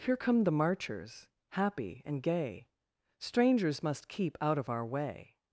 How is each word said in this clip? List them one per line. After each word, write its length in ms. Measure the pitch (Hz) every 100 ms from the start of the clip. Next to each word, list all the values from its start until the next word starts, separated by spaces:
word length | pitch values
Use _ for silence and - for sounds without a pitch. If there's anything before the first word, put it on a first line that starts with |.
Here 140 | - 254
come 280 | - 240
the 120 | 185 151
marchers, 720 | 156 190 - 104 104 - - _ _
happy 520 | - 202 175 98 117
and 180 | - 143
gay, 460 | 170 170 135 92 - _ _ _ _ _
Strangers 640 | - 240 247 254 170 143
must 240 | 151 139 -
keep 280 | - 175 -
out 180 | 151 151
of 120 | 127
our 180 | 117 117
way! 520 | 135 147 92 - _ _